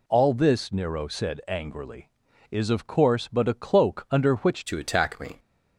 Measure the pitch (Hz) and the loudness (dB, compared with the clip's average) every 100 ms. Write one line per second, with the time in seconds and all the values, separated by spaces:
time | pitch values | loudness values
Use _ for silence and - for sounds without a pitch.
0 | _ 117 139 120 156 120 - 95 87 80 | _ 4 4 4 4 2 0 -4 -2 -4
1 | 76 - 92 76 - 90 78 73 67 117 | -6 -4 -6 -6 -6 -6 -6 -10 -12 -14
2 | - _ _ _ _ 107 107 113 - - | -20 _ _ _ _ -4 0 -2 -2 2
3 | 117 120 - 120 120 113 - 202 117 - | 2 2 -2 0 0 -2 2 4 4 -2
4 | - 139 139 123 - - - 82 - 90 | -2 0 2 2 0 -2 -8 -8 -2 0
5 | 80 - - - _ _ _ | 0 -4 -14 -16 _ _ _